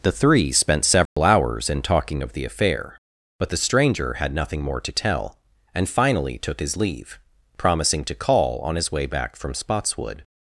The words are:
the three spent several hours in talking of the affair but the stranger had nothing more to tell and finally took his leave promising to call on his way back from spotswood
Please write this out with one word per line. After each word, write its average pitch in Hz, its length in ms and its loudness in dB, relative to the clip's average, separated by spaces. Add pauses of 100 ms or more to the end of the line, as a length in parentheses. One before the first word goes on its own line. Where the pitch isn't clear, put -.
the - 80 4
three 127 400 4
spent 76 340 2
several 87 380 2
hours 67 460 2
in 71 140 -2
talking 76 400 0
of 65 100 -10
the 69 120 -6
affair 73 520 -2 (400)
but 92 120 -2
the 87 80 -2
stranger 117 560 2
had 69 200 -4
nothing 76 300 -4
more 69 180 -4
to - 100 -10
tell - 460 -2 (360)
and 92 160 -2
finally 87 480 2
took - 220 -6
his 73 180 -4
leave 85 420 -4 (380)
promising 80 480 0
to 78 80 -8
call 76 460 2
on 80 160 -4
his 85 160 -4
way 71 140 -2
back 67 300 -6
from 69 180 -8
spotswood 76 680 -6 (200)